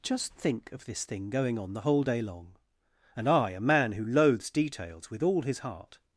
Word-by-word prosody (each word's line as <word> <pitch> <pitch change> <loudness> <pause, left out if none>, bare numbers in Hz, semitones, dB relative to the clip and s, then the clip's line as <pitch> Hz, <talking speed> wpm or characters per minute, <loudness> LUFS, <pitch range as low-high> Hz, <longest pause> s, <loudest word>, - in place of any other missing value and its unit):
Just 260 -1 -2
think 140 -10 -3
of - - -15
this - - -5
thing 100 -1 -8
going 125 -2 -1
on 95 -2 -8
the 110 - -8
whole 145 -1 +3
day 120 -3 -1
long, 90 -3 -11 0.6
and - - -4
I 95 - +5
a 90 - -10
man 135 -3 +4
who 110 +1 -6
loathes 130 -4 +4
details 95 - -4
with 110 +7 -6
all 180 -1 +3
his 135 -3 -4
heart! - - -12
115 Hz, 215 wpm, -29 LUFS, 100-145 Hz, 0.6 s, I